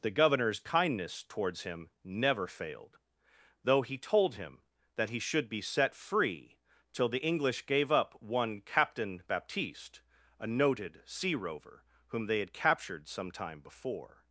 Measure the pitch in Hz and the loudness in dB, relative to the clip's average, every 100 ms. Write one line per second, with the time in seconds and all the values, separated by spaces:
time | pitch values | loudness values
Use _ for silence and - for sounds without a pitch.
0 | 113 98 156 139 117 101 - 165 175 113 | 0 6 6 6 2 0 2 2 4 0
1 | 82 - - - 95 87 92 85 80 _ | -4 -8 -8 -2 -2 -2 -8 -8 -12 _
2 | 95 98 135 117 90 - 82 60 - _ | -8 0 0 0 -4 -6 -10 -10 -16 _
3 | _ _ _ _ _ _ 123 139 120 131 | _ _ _ _ _ _ 2 2 2 -8
4 | - 214 185 113 78 64 _ _ _ - | 2 4 4 -2 -12 -14 _ _ _ -4
5 | 110 117 - 160 117 110 - - 135 - | -2 -2 0 -2 -2 -6 -2 2 2 0
6 | - 208 143 80 58 _ _ _ _ - | -2 0 0 -2 -14 _ _ _ _ 0
7 | 120 123 160 165 139 117 - 139 139 147 | 0 2 -2 0 0 -2 0 0 4 4
8 | - - 110 123 117 104 - - 147 - | 2 -6 -4 0 0 -4 0 2 2 0
9 | 104 90 - 92 - 202 135 - - - | -6 -6 -2 -4 -2 -6 -6 -10 -18 -20
10 | _ _ _ _ 110 120 143 127 90 78 | _ _ _ _ -4 2 2 2 -6 -12
11 | - - 185 143 90 80 - - _ _ | -14 -4 -2 -2 -4 -8 -12 -20 _ _
12 | _ 117 107 107 98 - 160 165 - 82 | _ -6 0 0 0 2 2 2 -2 -12
13 | 76 - 92 - 90 78 69 - 131 95 | -8 -8 -6 -6 -8 -8 -16 -10 -6 -6
14 | 58 - _ | -10 -20 _